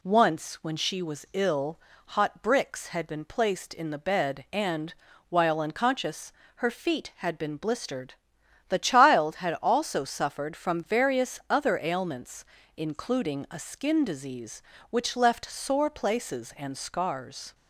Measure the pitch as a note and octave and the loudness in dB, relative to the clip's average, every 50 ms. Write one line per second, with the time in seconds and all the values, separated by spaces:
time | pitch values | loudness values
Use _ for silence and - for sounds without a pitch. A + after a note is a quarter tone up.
0 | _ F#3 G3+ A3+ A3+ F3+ D#3+ - - - - - - D#3+ D#3 D#3 - - G3 F#3 | _ 4 6 6 6 6 4 0 -8 -14 -14 -10 -8 -6 -4 -2 -4 -4 -2 -4
1 | F3+ D#3 D3+ C#3+ - _ - F#3+ G3 F#3 D#3 C#3 C#3 D3+ E3 _ _ _ - - | -4 -6 -6 -8 -10 _ -2 0 2 2 2 0 -2 -4 -6 _ _ _ -20 -20
2 | _ - - G#3 G#3 - - - - G#3 C4 C4+ - _ - - - - - E3+ | _ -4 0 0 0 0 0 -4 0 2 2 2 2 _ -8 -12 -12 -6 -4 -6
3 | D#3+ - D#3+ D3+ D#3 _ - - A3+ G#3+ F#3 - - - - - E3 D#3 D3+ D3 | -4 -4 -8 -10 -8 _ 0 0 2 2 0 -4 -8 -14 -10 -8 -6 -6 -6 -4
4 | _ F#3 G3 F#3+ D3 C#3 C#3 D3 - _ - G3+ G#3+ F#3 E3 D#3 D#3 E3+ - _ | _ 0 0 2 0 0 -2 -6 -10 _ -4 -2 -2 -2 -2 -4 -6 -8 -12 _
5 | _ - - - _ _ F3 F3 E3+ D#3+ D#3 D#3+ D#3 D3+ - - A#3 B3 C4+ - | _ -20 -20 -20 _ _ 2 4 4 4 2 0 -2 -4 -2 0 0 0 0 0
6 | - D3+ D#3 - - - _ _ - - _ - - A#3+ A#3+ - - E4+ E4 B3+ | -4 -6 -8 -8 -16 -18 _ _ -20 -20 _ -4 -4 -4 -4 -2 -2 -2 -2 -2
7 | - - _ - - F3 E3 - D#3+ D3 D3+ D3 - G#3 B3 A#3+ - - C#3+ B2+ | -4 -10 _ -6 -4 -4 -4 -4 -6 -6 -6 -4 -2 -4 -4 -4 -4 -8 -8 -10
8 | C3 - - _ _ _ _ _ _ _ _ _ _ _ F#3 F3+ - - C4 B3 | -10 -12 -18 _ _ _ _ _ _ _ _ _ _ _ -2 0 0 6 8 10
9 | C4 D4+ C4+ F3+ D3+ D#3 D#3+ - F#3 F3 D#3 - - F3+ A3+ C#4+ D#4 - - E3 | 10 10 10 6 4 2 -2 -4 -4 -4 -2 0 2 4 4 4 2 0 -4 -4
10 | C#3 - - - D#3+ C#3+ - - C#3+ D3+ E3+ - - F#3 E3+ E3+ D#3+ - - A#3+ | -4 -4 -4 -2 -2 -2 -2 -4 -8 -8 -8 -6 -4 -2 -2 -2 -2 0 2 2
11 | C4 C#4 C4+ B3+ B3+ - - - _ _ A3 C4 - B3+ F#3 - - D#3+ F3 F#3 | 4 4 2 0 0 -2 -6 -16 _ _ 0 2 2 2 0 0 0 -2 -2 0
12 | F#3+ F3 C#3 B2 B2 - - - - _ - - - _ _ - D#3+ D#3 D3 - | -2 -2 -6 -8 -10 -14 -18 -18 -20 _ -20 -20 -20 _ _ -6 -6 -6 -6 -8
13 | - - B3 C4 G#3+ D#3+ C#3 C#3 C3+ - - D#3+ - - - _ - C#4+ D#4+ D#4+ | -2 0 0 0 0 -2 -4 -4 -6 -8 -12 -12 -12 -14 -10 _ 0 2 2 4
14 | C#4+ G#3+ D#3 C3+ C#3 C#3 B2+ B2 A#2 A2 - - _ - - - - _ - A#3+ | 2 2 -2 -6 -6 -10 -10 -10 -10 -12 -14 -18 _ -20 -20 -20 -12 _ -2 0
15 | A#3+ - - B3 B3 A#3 A#3 - - - - - - - C4+ C#4 D4 D4+ D4 - | 0 0 2 6 6 6 4 4 -8 -14 -12 -12 -2 -2 0 0 0 -2 -2 -2
16 | - G3+ A3 A#3+ - - C#3+ B2 A2+ - - - C#3+ C3+ C3+ - - - - E3+ | -2 0 0 0 -4 -6 -8 -8 -8 -10 -12 -10 -8 -8 -8 -8 -10 -6 -4 -2
17 | F#3 F#3 C#3+ C3 B2 A#2 - - - - - _ _ | -2 -2 -4 -6 -10 -12 -14 -14 -16 -16 -18 _ _